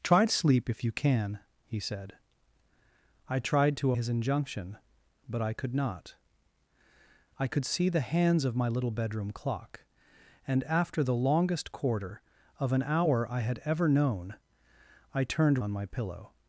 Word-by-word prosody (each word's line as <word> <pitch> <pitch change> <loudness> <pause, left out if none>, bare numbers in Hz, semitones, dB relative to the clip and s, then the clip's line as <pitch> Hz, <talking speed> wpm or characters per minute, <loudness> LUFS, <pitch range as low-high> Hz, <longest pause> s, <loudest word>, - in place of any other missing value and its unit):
"Try 180 +5 +7
to 225 - -1
sleep 135 - +4
if 115 - -4
you 115 - +1
can," 110 -7 +1 0.2
he 110 -3 -6
said. 100 -1 -6 1.2
I 130 +1 0
tried 145 +3 +3
to 135 -3 +2
his 120 -1 -1
injunction, 120 -5 -2 0.5
but 120 - -4
I 110 0 -1
could 130 +1 -6
not. 130 - -3 1.2
I 135 - +1
could 135 +2 -1
see 180 +6 +2
the 170 -3 +1
hands 170 +4 +3
of 125 -3 -1
my 125 -1 +1
little 120 +1 -1
bedroom 110 -2 -3
clock, - - -7 0.6
and 130 -1 +1
after 160 0 +1
the 130 -2 +1
longest 160 +7 +1
quarter 110 -8 -3 0.4
of 130 -1 0
an 130 0 +3
hour 150 -5 +2
I 125 - -2
had 120 0 -2
ever 160 +2 +2
known 120 -10 +2 0.8
I 135 - +2
turned 145 +1 +3
on 105 -4 -2
my 100 0 -4
pillow. 95 -4 -8
130 Hz, 160 wpm, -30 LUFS, 115-145 Hz, 1.2 s, Try